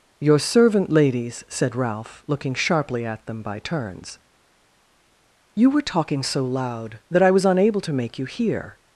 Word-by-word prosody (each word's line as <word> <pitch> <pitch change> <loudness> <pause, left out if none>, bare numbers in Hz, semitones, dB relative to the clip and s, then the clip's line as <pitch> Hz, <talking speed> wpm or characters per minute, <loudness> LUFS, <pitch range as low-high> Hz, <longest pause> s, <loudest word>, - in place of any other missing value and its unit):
'Your 150 0 +5
servant, 215 - +4
ladies,' 125 -6 +1
said 130 -6 -3
Ralph, 115 -3 -6
looking 145 -2 -4
sharply 130 -5 -1
at 110 -1 -9
them 110 -1 -10
by 105 -1 -9
turns. 110 - -8 1.4
'You 240 +5 +6
were 295 +2 +2
talking 155 - -2
so 135 +1 -1
loud, 120 -3 -6
that 180 +2 +4
I 185 - +7
was 195 +1 +3
unable 195 +2 +3
to 160 - -6
make 120 -1 -5
you 135 - -4
hear. 215 - -5
140 Hz, 160 wpm, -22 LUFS, 120-185 Hz, 1.4 s, I